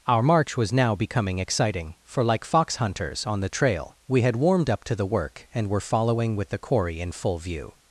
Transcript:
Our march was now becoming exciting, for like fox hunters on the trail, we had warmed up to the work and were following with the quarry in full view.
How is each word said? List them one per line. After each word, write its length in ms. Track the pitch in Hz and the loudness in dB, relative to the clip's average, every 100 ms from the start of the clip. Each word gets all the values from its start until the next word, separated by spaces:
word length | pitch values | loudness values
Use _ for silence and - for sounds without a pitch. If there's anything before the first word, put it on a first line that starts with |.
| - | 4
Our 160 | 117 | 4
march 340 | 131 165 147 - | 6 4 2 0
was 160 | 104 | 0
now 220 | 127 123 | 2 2
becoming 420 | 101 110 131 98 92 | 0 0 0 -2 -2
exciting, 560 | 92 - 110 92 80 - | -2 0 0 -2 -8 -14
for 180 | - - | -6 -2
like 200 | 117 113 | 0 0
fox 340 | - 160 165 - | 2 2 2 -2
hunters 500 | 110 95 80 - - | -4 -2 -6 -4 -4
on 140 | 104 | -2
the 80 | 95 | -2
trail, 460 | - 139 85 67 _ - | 0 0 0 -6 _ 0
we 160 | 127 | 2
had 120 | 123 | 2
warmed 320 | 117 156 185 131 | 2 2 2 2
up 160 | 104 | -2
to 100 | - | -2
the 100 | 107 | -4
work 420 | 98 104 76 - - | 0 -2 -2 -10 -8
and 160 | 123 101 | -4 -2
were 100 | 101 | -2
following 560 | - 117 113 117 113 | 0 0 2 0 0
with 140 | 104 98 | -2 -4
the 80 | 101 | -6
quarry 420 | - 123 87 82 | 0 0 0 -4
in 120 | 87 | -8
full 260 | - 110 85 | -4 -4 -4
view. 360 | 87 80 53 _ _ | -6 -8 -10 _ _